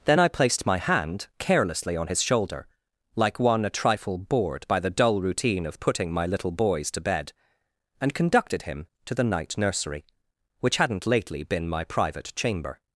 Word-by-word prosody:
Then 150 +2 +7
I 175 -1 +8
placed 125 -7 +2
my 95 -2 +3
hand 85 +2 0
carelessly 85 - +1
on 85 0 -4
his - - +1
shoulder, - - 0 0.5
like 110 0 +1
one 115 -3 +4
a - - -1
trifle 105 -4 0
bored 95 +2 -2
by 95 - +2
the 95 +1 -2
dull 110 0 +3
routine 95 0 0
of 75 - -9
putting 90 -3 -1
my 85 0 -1
little 95 0 -2
boys 85 -5 0
to - - -5
bed, - - -2 0.7
and 135 +1 0
conducted 175 +7 +2
him 75 +3 -9 0.2
to - - -5
the 130 - +2
night 100 -9 -2
nursery, 95 -8 -1 0.5
which - - +2
hadn't 95 +3 +1
lately 95 -11 0
been 85 +2 -3
my 80 0 -3
private - - -3
chamber. 70 -6 -3
95 Hz, 180 wpm, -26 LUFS, 85-115 Hz, 0.7 s, I